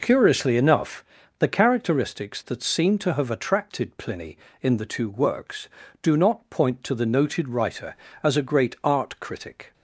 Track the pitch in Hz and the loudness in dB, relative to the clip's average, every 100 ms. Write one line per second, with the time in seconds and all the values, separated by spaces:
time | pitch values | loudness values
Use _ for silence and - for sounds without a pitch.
0 | - 262 202 143 135 120 143 131 - - | 2 4 6 4 2 4 6 4 2 -12
1 | _ - _ _ 151 - 233 247 - 147 | _ -20 _ _ 0 4 4 4 0 0
2 | 104 - 104 - - 127 - - 175 208 | 0 -6 -10 -10 -8 -6 -4 0 2 2
3 | 185 139 127 113 - 202 - - 110 - | 0 -2 -2 -4 -2 -2 -2 -8 -8 -6
4 | - 90 80 - - _ 135 113 107 - | -8 -8 -10 -16 -20 _ 0 0 -2 -6
5 | 110 101 135 69 - - - - - _ | -6 -2 -2 -2 -12 -16 -16 -20 -20 _
6 | 165 151 190 226 _ - 131 127 - 117 | 0 4 2 0 _ 0 0 0 -6 -2
7 | 117 123 147 - 139 120 107 - 82 - | 0 2 0 -2 -4 -4 -4 -4 -14 -14
8 | - - 151 139 135 143 127 - 147 143 | -20 -2 0 0 0 0 0 -2 0 0
9 | 117 - - - - - - _ | -2 -12 -12 -12 -14 -18 -20 _